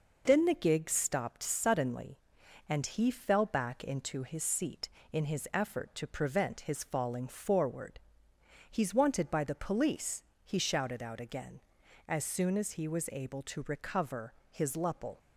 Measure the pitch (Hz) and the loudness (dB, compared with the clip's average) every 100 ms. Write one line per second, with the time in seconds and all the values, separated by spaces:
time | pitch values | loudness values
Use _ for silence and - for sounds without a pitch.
0 | _ _ - 294 339 330 170 160 160 - | _ _ 6 8 6 4 4 4 2 -2
1 | - 139 117 - - - 226 220 127 123 | 0 -2 -4 -6 -6 0 2 4 2 -2
2 | 131 135 _ _ - - - 151 135 - | -10 -14 _ _ -20 -20 -2 -2 -2 0
3 | 240 - - 202 214 139 120 127 - 139 | 0 0 2 4 4 0 -2 -6 -6 -4
4 | - 139 131 160 - - 160 - - - | -4 -6 -6 -4 -2 -2 -4 -6 -12 -12
5 | - 156 151 151 - 185 208 - - - | -6 -2 0 -2 -2 -2 -2 -4 -6 -8
6 | 147 - 147 165 151 - - 147 - 135 | -8 -2 0 2 0 -2 -6 -6 -2 -2
7 | 123 120 127 - - 196 135 127 110 - | 0 -2 -6 -6 2 4 4 -2 -12 -14
8 | - - - _ _ - - - 208 226 | -20 -20 -20 _ _ -20 -6 -2 2 4
9 | 285 226 156 156 147 143 - 208 302 - | 4 4 2 2 0 -4 0 2 2 2
10 | - - _ _ - 190 - 156 127 123 | -4 -8 _ _ -4 0 2 0 0 -4
11 | 117 113 120 135 123 123 _ _ - - | -6 -8 -8 -8 -8 -16 _ _ -20 -20
12 | - 160 - - 180 196 208 - 156 165 | -2 -2 0 0 2 2 -2 -4 -2 -2
13 | - 139 131 135 - - 139 143 - 196 | -2 -6 -6 -6 -6 -8 -4 -6 0 0
14 | 156 123 110 - _ - 147 151 170 - | 0 -4 -8 -16 _ -2 -2 0 -2 -2
15 | 117 90 _ | -8 -10 _